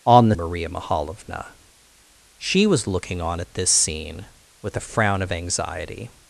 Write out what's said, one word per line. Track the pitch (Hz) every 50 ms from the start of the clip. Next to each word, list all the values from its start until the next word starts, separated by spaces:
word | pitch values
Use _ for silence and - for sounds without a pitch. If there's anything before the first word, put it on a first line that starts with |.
| _
On | 123 120 123 117 110
the | 104
Maria | - 104 82 87 85 82
Mihalovna. | 82 87 85 - - 87 78 76 76 101 - - - 87 - - - - - _ _ _ _ _ _ _ _ _ _ _ _ _ _ _
She | _ - - - 190 214
was | 214 180 120 -
looking | 101 92 90 - - 92 87
on | 85 82 85 85
at | 90 - -
this | - 92 -
scene | - - - - 78 78 78 78 80 92 104 - - _ _ _ _ _
with | - 101 -
a | -
frown | - - - 120 110 101 98 95
of | 95 92
anxiety. | 92 85 87 90 - - 80 76 80 82 82 - - - 110 120 - _ _